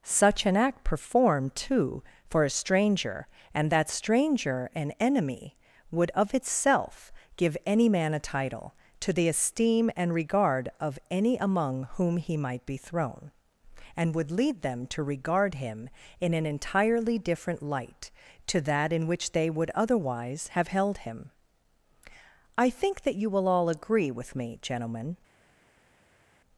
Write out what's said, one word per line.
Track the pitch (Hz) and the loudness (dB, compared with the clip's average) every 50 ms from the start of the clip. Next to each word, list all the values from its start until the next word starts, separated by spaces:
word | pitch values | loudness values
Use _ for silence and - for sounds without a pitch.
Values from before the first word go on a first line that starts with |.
| _ | _
Such | - - - 202 202 208 - - | 0 2 4 4 4 4 4 0
an | 208 185 | 2 4
act | 202 247 269 - - - | 4 2 2 -2 -2 0
performed, | - 160 - - - - 240 262 214 156 139 131 135 - | 0 0 0 -4 2 2 4 6 6 4 2 0 -2 -4
too, | - - - 269 240 151 127 - 135 - - - - _ | -6 -4 0 2 2 2 0 -2 -8 -12 -16 -20 -20 _
for | - - 165 151 | -2 2 2 2
a | 139 | 2
stranger, | - - - - 190 190 208 208 202 175 - 117 92 - - - - - - _ - | 0 -4 0 2 2 4 4 4 2 0 -2 -4 -6 -8 -12 -14 -20 -20 -20 _ -2
and | 147 151 156 | -2 0 2
that | 160 156 156 - | 2 2 2 0
stranger | - - - - 220 247 285 311 285 233 - 143 127 127 127 - _ | -4 -6 0 2 2 4 4 2 2 0 0 -2 -2 -2 -4 -6 _
an | 165 147 143 - _ | -4 -6 -6 -2 _
enemy | 214 254 285 254 160 135 123 - - 143 _ _ _ _ _ _ _ - | 2 2 4 2 2 0 -4 -8 -12 -20 _ _ _ _ _ _ _ -4
would, | - 165 175 170 | 0 0 0 2
of | - - 208 202 - | 2 0 0 2 0
itself, | 254 - - - - - 277 277 180 104 - - - - - - - - _ - | -2 -2 -2 -4 2 4 4 4 4 2 -4 -12 -20 -20 -20 -20 -20 -20 _ -4
give | - 175 165 151 - _ | 0 0 0 0 -2 _
any | - 202 220 240 | 2 4 4 6
man | 226 202 175 160 156 156 | 6 4 2 2 0 -2
a | 151 | -4
title | - - - 139 135 127 120 - - - _ - _ _ _ - | -4 -4 -4 -4 -2 -4 -6 -10 -14 -16 _ -20 _ _ _ -6
to | - - 170 | -4 -2 0
the | 175 170 | 2 2
esteem | 165 151 - - - - - 226 226 226 226 226 226 - | 2 2 2 0 -2 0 2 2 4 4 4 2 0 0
and | - 180 170 165 | 0 -2 0 0
regard | 165 160 151 - 202 202 160 135 131 123 - - _ | 0 0 0 2 2 4 4 2 0 -2 -6 -8 _
of | 160 151 135 - _ _ | -6 -6 -6 -8 _ _
any | 180 185 208 240 254 | -2 0 2 2 2
among | - 190 208 190 180 156 135 131 131 131 - - | 2 0 0 0 0 0 0 -2 -4 -6 -8 -2
whom | - 180 170 170 | -2 0 0 0
he | 175 151 - 160 | -2 -2 -2 -2
might | 151 143 127 123 123 _ | -2 -2 -4 -6 -8 _
be | - 135 | -10 -10
thrown, | 131 - - 170 170 156 120 - - - 147 _ _ _ _ _ _ _ - - - - - - | -10 -10 -6 -4 -4 -4 -4 -6 -12 -20 -20 _ _ _ _ _ _ _ -20 -20 -20 -20 -12 -4
and | - 170 165 151 | -2 0 0 0
would | 165 160 143 | 0 -2 -2
lead | 170 202 262 302 262 170 - | 0 0 0 0 0 -2 -4
them | 139 123 120 123 | -4 -4 -4 -8
to | - - - 147 | -8 -6 -4 -4
regard | 139 143 135 131 156 170 190 202 196 165 | -4 -4 -6 -4 0 2 2 2 0 -2
him | 135 135 117 107 110 117 127 - - - - - - | -4 -8 -8 -8 -10 -12 -14 -16 -20 -20 -20 -8 -2
in | 180 170 170 | 0 0 0
an | 160 160 | 0 0
entirely | 151 147 147 - - - 190 208 226 233 233 226 226 233 220 | -2 -4 -4 -6 0 2 2 2 4 2 2 0 0 -2 -2
different | - 175 170 - - 185 170 - | 0 -2 -2 -2 -2 -6 -6 -4
light | 147 143 147 139 - - - _ - - - - - - - - - | -4 -4 -4 -4 -6 -10 -16 _ -18 -18 -18 -20 -20 -20 -20 -14 -8
to | - - 180 | -2 -2 0
that | 139 151 147 143 151 156 | 0 2 0 2 2 2
in | 170 165 160 | 2 0 2
which | 160 175 170 - - - | 0 0 -2 -2 -2 0
they | 170 160 165 | 2 2 2
would | 156 156 165 156 - | 2 0 -2 0 0
otherwise | - 220 226 254 220 160 131 123 117 120 123 135 165 - - | 0 2 2 2 2 2 -2 -4 -4 -4 -6 -8 -8 -10 -4
have | - 180 170 - | -2 -2 0 2
held | 185 190 196 202 196 - | 2 2 2 0 -2 -4
him. | - 117 113 - - 139 _ _ _ _ _ _ _ _ _ _ _ _ _ _ _ - - - - - _ _ _ _ _ | -8 -12 -12 -12 -16 -18 _ _ _ _ _ _ _ _ _ _ _ _ _ _ _ -20 -20 -20 -20 -20 _ _ _ _ _
"I | - 240 254 | 2 2 2
think | 240 - - 392 392 - - | 2 0 -2 -2 -2 -2 -4
that | 285 - | -4 -2
you | 196 214 220 | -2 -4 0
will | 190 196 185 | 0 2 2
all | 185 180 180 175 165 | 4 2 4 2 0
agree | 165 151 - - 220 226 170 135 | -2 -4 -2 0 0 2 2 0
with | 120 120 123 - - | -2 -6 -10 -10 -8
me, | 131 120 117 113 - - | -8 -8 -8 -10 -12 -8
gentlemen." | - 131 120 117 117 113 113 117 151 180 _ _ _ _ _ _ _ _ _ _ _ _ _ _ _ _ _ _ _ _ _ _ _ _ _ _ _ _ | -6 -6 -6 -4 -6 -6 -6 -6 -8 -8 _ _ _ _ _ _ _ _ _ _ _ _ _ _ _ _ _ _ _ _ _ _ _ _ _ _ _ _